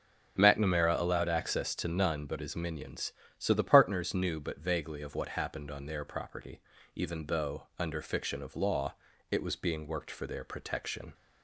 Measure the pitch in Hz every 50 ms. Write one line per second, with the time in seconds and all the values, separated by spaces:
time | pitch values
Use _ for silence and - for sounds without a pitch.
0 | _ _ _ _ _ _ _ - 98 104 - - 107 95 90 85 85 82 82 67
1 | 87 87 90 87 87 85 82 82 80 - - 80 71 - - - - 85 85 92
2 | 95 85 78 73 73 71 78 78 78 69 - 82 85 85 80 76 - 76 78 -
3 | - - _ _ - - _ _ - - 107 95 101 - - 139 131 - 101 90
4 | 85 - - 92 92 90 82 78 76 78 - - 78 92 87 85 76 76 78 73
5 | 73 73 - 78 73 - - - 78 78 - 78 73 71 71 71 69 73 78 76
6 | 73 - - - - - - - - - - - _ _ - - - _ _ -
7 | 92 78 85 80 76 76 85 80 76 71 71 - - _ _ - 87 80 76 78
8 | - - - 85 - - - 71 69 71 - - 92 101 90 71 69 69 - _
9 | _ - _ _ _ _ 101 - 78 90 - - - 90 80 78 78 76 78 76
10 | - - - - 78 71 67 67 65 _ - - - - - - - - - -
11 | - - - _ _ _ _ _